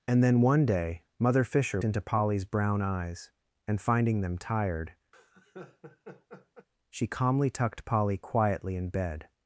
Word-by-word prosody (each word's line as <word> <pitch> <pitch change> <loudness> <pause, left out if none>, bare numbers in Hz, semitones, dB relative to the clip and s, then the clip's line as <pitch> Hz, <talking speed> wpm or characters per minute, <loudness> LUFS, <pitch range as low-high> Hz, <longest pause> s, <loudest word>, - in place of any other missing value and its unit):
And 125 0 +5
then 125 -1 +6
one 140 +5 +6
day 85 - -1 0.2
Mother 125 +3 +4
Fisher 120 -7 0
into 105 -1 0
Polly's 105 -3 0
brown 105 -1 0
eyes, 90 -3 -5 0.4
and 105 -1 -1
finding 115 -2 +2
them 90 -1 -4
tired, 90 -6 -3 1.9
she - - -4
calmly 130 +2 +1
tucked 115 -2 -3
Polly 105 -3 +1
quietly 100 -3 -1
in 90 0 -5
bed. 90 -4 -5
105 Hz, 135 wpm, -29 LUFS, 95-120 Hz, 1.9 s, then